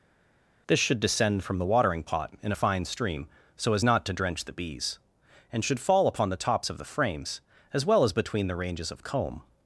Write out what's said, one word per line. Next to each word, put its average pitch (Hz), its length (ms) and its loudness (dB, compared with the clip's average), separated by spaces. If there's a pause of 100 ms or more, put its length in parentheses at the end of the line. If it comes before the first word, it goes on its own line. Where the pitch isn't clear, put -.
(680)
This 165 120 4
should 123 200 0
descend 104 440 2
from 92 160 -2
the 90 60 0
watering 98 360 4
pot 78 400 -4
in 107 100 -2
a 101 80 0
fine 95 280 0
stream, 82 420 -4 (300)
so 113 160 0
as 104 100 2
not 117 240 4
to 98 80 -4
drench 90 320 -2
the - 80 -10
bees, 78 460 -8 (520)
and 113 120 -2
should 131 160 0
fall 185 260 4
upon 107 240 2
the 92 120 -4
tops - 280 0
of 82 80 -8
the 73 80 -10
frames, 90 560 -4 (320)
as 135 100 0
well 196 200 4
as - 100 2
between 104 320 0
the 90 100 -2
ranges 87 360 -4
of - 100 -14
comb. 82 400 -4 (240)